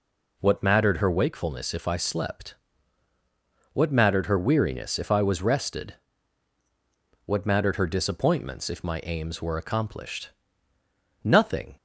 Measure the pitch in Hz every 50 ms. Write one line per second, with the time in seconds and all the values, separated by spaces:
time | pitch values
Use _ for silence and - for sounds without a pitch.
0 | _ _ _ _ _ _ _ _ - 98 95 - - 98 101 110 107 104 90 80
1 | 104 95 85 87 113 165 - - - 82 69 62 - - - 85 - 87 87 -
2 | - - - - 135 - - - - - - _ _ _ _ _ _ _ _ _
3 | _ _ _ _ _ _ _ _ _ _ _ _ _ _ _ - 156 151 143 123
4 | 110 101 95 95 90 - 104 92 90 117 156 151 101 73 65 60 53 - - -
5 | - - 107 104 104 98 95 80 95 110 135 143 - - - - - - - _
6 | _ _ _ _ _ _ _ _ _ _ _ _ _ _ _ _ _ _ _ _
7 | _ _ _ _ _ - 101 101 95 104 98 101 98 101 92 - 95 82 92 95
8 | - - 87 - - 147 175 139 - 67 65 - - - - - - 87 82 80
9 | - 85 85 80 80 82 85 - 85 82 80 78 - - 110 113 113 107 - -
10 | - - - - - - _ _ _ _ _ _ _ _ _ _ _ _ _ _
11 | _ _ _ _ - 104 139 208 220 - - 69 - 73 - -